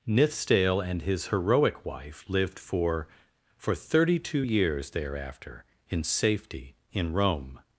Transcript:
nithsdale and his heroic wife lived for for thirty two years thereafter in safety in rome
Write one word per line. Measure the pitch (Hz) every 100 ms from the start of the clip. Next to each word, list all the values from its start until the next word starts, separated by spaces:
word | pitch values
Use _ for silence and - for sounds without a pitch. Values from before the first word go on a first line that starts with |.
| -
nithsdale | 110 151 - - 107 92 95
and | 90 90
his | 80 92 -
heroic | 98 90 131 131 -
wife | - 73 71 - -
lived | 95 92 -
for | - 92 85 82 78 - _ _ _
for | _ -
thirty | 90 - 160 165 175
two | - 147
years | 131 107 87 71 69
thereafter | 82 73 71 67 - - - - _ _
in | 87 80
safety | - 110 104 - 76 65 _ _
in | 104 82
rome | 87 101 78 67 67 _